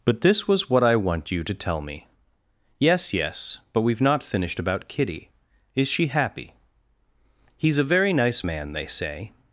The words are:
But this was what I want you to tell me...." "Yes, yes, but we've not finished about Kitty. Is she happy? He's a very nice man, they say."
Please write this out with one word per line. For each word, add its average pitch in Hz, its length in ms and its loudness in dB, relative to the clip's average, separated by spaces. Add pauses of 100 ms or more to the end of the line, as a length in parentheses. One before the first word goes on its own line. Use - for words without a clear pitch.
But 117 180 2
this 196 260 4
was 196 220 2
what 123 140 4
I 117 120 6
want 90 360 0
you 85 120 -2
to 80 100 -4
tell 80 280 -4
me...." 73 260 -12 (720)
"Yes, 170 340 2
yes, 80 460 -4 (140)
but 113 80 2
we've 117 200 0
not 139 220 2
finished 90 360 -2
about 92 280 -4
Kitty. 90 420 -6 (460)
Is 135 120 2
she 165 200 0
happy? 131 460 -4 (1000)
He's 156 220 0
a 147 60 2
very 180 280 2
nice 120 320 2
man, 76 320 -6
they 76 140 -6
say." 80 460 -6 (200)